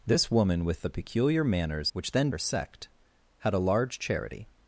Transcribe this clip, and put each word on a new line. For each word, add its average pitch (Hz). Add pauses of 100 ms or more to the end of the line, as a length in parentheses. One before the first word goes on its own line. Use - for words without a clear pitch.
This -
woman, 92
with 85
the -
peculiar 139
manners 82
which -
then 139
her 78
sect, - (500)
had 107
a 95
large 104
charity. - (180)